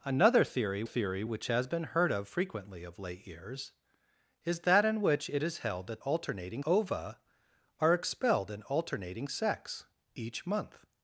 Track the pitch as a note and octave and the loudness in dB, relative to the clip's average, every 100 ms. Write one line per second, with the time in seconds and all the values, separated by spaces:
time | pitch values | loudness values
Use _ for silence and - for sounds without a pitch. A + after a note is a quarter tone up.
0 | C#3 C3 G3+ A#3 - C3 G#2 G2 A2+ B2 | 0 4 6 6 4 2 0 0 -2 0
1 | G2 F#2+ A2 A2 - A#2+ B2+ E3+ D3 E3+ | 0 0 -2 -4 0 0 0 -4 -2 0
2 | F3 G#2 G#2 - F#3+ G#2+ G2 F#2 F2 F2 | 2 0 -2 -4 -2 -4 -8 -10 -10 -8
3 | F#2+ F2+ - E2+ F#2 C3+ - _ _ _ | -6 -6 -10 -12 -10 -10 -12 _ _ _
4 | _ _ _ _ - E3+ F3+ F#3+ G#3+ A3 | _ _ _ _ -4 0 4 6 4 2
5 | G3 D3 - C#3+ D#3+ - A2 F#2 G2 A2 | 2 2 0 -2 -2 -2 -4 -4 -6 -6
6 | - D#3+ - G2+ F2+ A2+ D3 F#3+ G3+ F2+ | -2 -2 -2 -6 -6 -4 2 2 2 -4
7 | E2+ - _ _ _ _ _ _ D#3+ E3+ | -4 -12 _ _ _ _ _ _ 2 2
8 | - - B3 C#3 G2 G#2 - D#3 E3 G#2+ | 0 -2 2 2 0 -8 -2 -2 0 -6
9 | F2+ F#2+ C#3 - G#3+ - - - - _ | -4 -6 -6 -2 -2 -2 -8 -14 -14 _
10 | _ - A#2 - - G3+ A2 - _ _ | _ -8 -8 -6 -4 -4 -4 -14 _ _